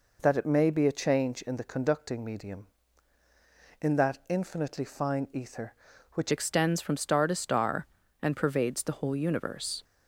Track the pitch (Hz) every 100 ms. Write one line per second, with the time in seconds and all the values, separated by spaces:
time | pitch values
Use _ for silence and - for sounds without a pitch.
0 | _ _ 147 139 151 147 160 156 147 -
1 | - 135 131 123 - 127 117 143 127 151
2 | - 117 113 110 101 98 104 _ _ _
3 | _ _ _ _ _ _ - _ 156 143
4 | 135 - - 180 185 170 143 - 131 -
5 | 143 139 135 139 123 - 110 _ - -
6 | _ - - 151 - 165 165 170 - 147
7 | - 147 156 180 - 123 110 - - _
8 | _ _ 151 147 151 139 120 131 - -
9 | 139 139 160 147 - - - - _ _